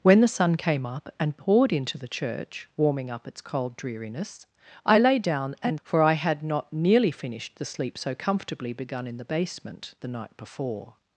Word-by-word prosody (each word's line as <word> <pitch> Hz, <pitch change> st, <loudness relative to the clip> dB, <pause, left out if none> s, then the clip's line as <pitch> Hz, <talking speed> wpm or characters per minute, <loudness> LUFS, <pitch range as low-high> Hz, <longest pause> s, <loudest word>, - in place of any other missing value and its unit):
When 190 Hz, +3 st, +10 dB
the 240 Hz, -, +8 dB
sun 180 Hz, -6 st, +2 dB
came 155 Hz, -5 st, 0 dB
up 125 Hz, +5 st, -9 dB
and 150 Hz, -2 st, -1 dB
poured 230 Hz, +7 st, +5 dB
into 135 Hz, -6 st, -1 dB
the 125 Hz, -, -11 dB
church, -, -, -6 dB
warming 140 Hz, -4 st, +1 dB
up 120 Hz, 0 st, -9 dB
its -, -, -12 dB
cold 125 Hz, -4 st, -5 dB
dreariness, 120 Hz, -, -9 dB, 0.4 s
I 215 Hz, -, +8 dB
lay 255 Hz, +4 st, +6 dB
down 140 Hz, -, -2 dB
and 155 Hz, -, -1 dB
for 160 Hz, -2 st, +3 dB
I 155 Hz, -, +7 dB
had 155 Hz, -1 st, 0 dB
not 150 Hz, -1 st, -3 dB
nearly 190 Hz, +7 st, +5 dB
finished 120 Hz, -5 st, -9 dB
the -, -, -7 dB
sleep 130 Hz, -5 st, -6 dB
so 135 Hz, -, -4 dB
comfortably 165 Hz, -7 st, -3 dB
begun 125 Hz, 0 st, -7 dB
in 120 Hz, 0 st, -9 dB
the 125 Hz, -, -10 dB
basement 165 Hz, +7 st, -5 dB
the 125 Hz, -, -8 dB
night 115 Hz, -3 st, -9 dB
before. 120 Hz, -7 st, -8 dB
150 Hz, 195 wpm, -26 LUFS, 125-175 Hz, 0.4 s, When